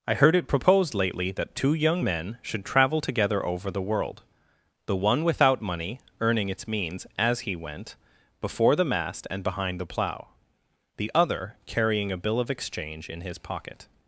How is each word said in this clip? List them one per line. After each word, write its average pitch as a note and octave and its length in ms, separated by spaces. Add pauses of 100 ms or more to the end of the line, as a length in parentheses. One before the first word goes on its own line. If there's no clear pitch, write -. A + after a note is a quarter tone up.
I A2+ 80
heard D#3 200
it F3+ 120
proposed F3+ 480
lately F#2 380
that F2 220
two C#3 180
young D#3+ 320
men F2+ 380
should - 240
travel C3+ 360
together G#2+ 440
over F2+ 260
the F#2+ 100
world, F#2+ 420 (640)
the G2+ 80
one G#2+ 300
without C3+ 360
money, F#2 380 (220)
earning A2+ 280
its - 180
means F#2+ 380 (120)
as A#2 240
he F#2 160
went, D#2+ 400 (440)
before A#2 360
the F3+ 80
mast E2+ 440
and F#2+ 140
behind F#2 380
the F2+ 40
plow, - 440 (680)
the - 160
other A2+ 520
carrying G#2+ 480
a F#2 40
bill A2 220
of A#2+ 100
exchange D#2 600
in F2 140
his F2 160
pocket. - 500 (180)